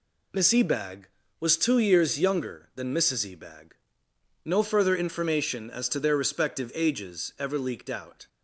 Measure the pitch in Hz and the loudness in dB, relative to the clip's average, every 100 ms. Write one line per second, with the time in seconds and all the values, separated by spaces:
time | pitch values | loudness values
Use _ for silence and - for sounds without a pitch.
0 | _ _ _ 190 175 240 180 117 95 98 | _ _ _ 0 4 4 4 0 -4 -12
1 | 95 _ _ _ 165 - - 247 214 180 | -18 _ _ _ 0 2 4 4 6 6
2 | 156 135 180 190 113 80 - - 127 151 | 4 2 2 2 -4 -10 -14 -8 -2 0
3 | - 123 104 87 85 78 80 _ _ _ | 0 -2 -6 -10 -16 -18 -20 _ _ _
4 | _ _ _ _ 151 190 214 208 185 180 | _ _ _ _ -2 0 2 2 2 2
5 | 175 170 170 156 143 120 110 117 123 143 | -2 -2 0 0 -2 -6 -8 -6 -4 0
6 | 151 147 123 - 151 - 123 160 165 131 | 2 2 0 0 -2 -2 -6 -2 -2 -2
7 | 95 87 - - 139 143 127 113 - 110 | -10 -10 -12 -6 -4 -2 -2 -4 -6 -8
8 | 85 - - _ | -8 -20 -20 _